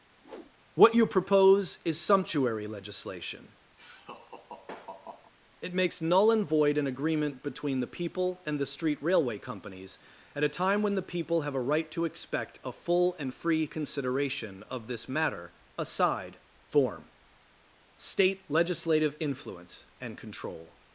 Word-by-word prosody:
What 230 - +8
you 230 -1 +6
propose 195 0 +4
is 160 -2 +5
sumptuary 145 - +4
legislation; 105 -1 -6 2.1
it 180 - -8
makes 180 -2 +1
null 185 +6 +5
and 220 -2 +2
void 150 -1 +2
an 145 - +1
agreement 145 0 -2
between 140 -1 -4
the 125 - -5
people 180 +1 -4
and 150 -1 -3
the 140 - -1
street 150 +2 -1
railway 145 - +1
companies 95 -1 -10 0.4
at 145 - -2
a 150 - +3
time 195 +6 +1
when 205 -1 0
the 190 -2 -4
people 170 -1 -2
have 145 -2 -5
a 130 +1 -2
right 155 +1 0
to 165 +1 -2
expect 165 - -2
a - - -6
full 180 +1 0
and 130 -4 -6
free 160 +1 -1
consideration 135 -8 -3
of 125 -4 -8
this 120 -3 -4
matter 130 - -3 0.2
aside - - 0 0.3
form - - 0 0.9
state 190 0 +2
legislative 160 -2 +2
influence 130 - -6 0.2
and - - -9
control. 80 0 -10
155 Hz, 135 wpm, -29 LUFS, 130-180 Hz, 2.1 s, What